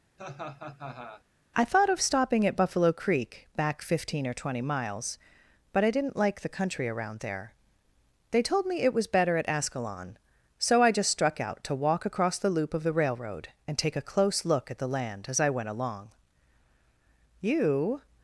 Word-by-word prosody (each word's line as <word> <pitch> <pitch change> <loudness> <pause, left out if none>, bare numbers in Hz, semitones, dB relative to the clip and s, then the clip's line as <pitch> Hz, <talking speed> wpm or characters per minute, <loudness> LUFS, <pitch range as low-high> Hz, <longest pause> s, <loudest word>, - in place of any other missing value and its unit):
"I 235 - +6
thought 380 +11 +5
of 375 -2 +2
stopping 255 -6 +3
at 190 - +1
Buffalo 180 -2 +4
Creek, 155 - -2
back 150 -1 -1
fifteen 155 -4 -2
or 125 - -3
twenty 125 -1 -5
miles, 125 -5 -4 0.5
but 195 +2 +3
I 220 - +5
didn't 275 +1 -2
like 205 -1 +1
the 165 - -5
country 165 -8 -3
around 110 -1 -7
there. 100 +2 -8 0.8
They 235 +1 +5
told 380 +9 +1
me 360 -6 -2
it 255 0 +4
was 225 -2 0
better 180 -3 +3
at 160 - -1
Ascalon, 115 -11 -4 0.4
so 240 0 +5
I 235 - +9
just 205 -3 +2
struck 155 -2 +1
out - - -6
to 145 - -2
walk 155 +7 0
across 185 -3 0
the 200 -1 +1
loop 160 -2 -1
of 160 - -2
the 165 -1 0
railroad 125 - -2 0.2
and 150 - -6
take 155 -1 +1
a 145 - -2
close 195 +6 +1
look 155 -6 +1
at - - -10
the 130 - -4
land 115 -7 -5
as 130 - +2
I 150 -2 +4
went 125 -5 -3
along." 110 -2 -6 1.3
"You 220 - +1
155 Hz, 180 wpm, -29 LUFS, 130-205 Hz, 1.3 s, I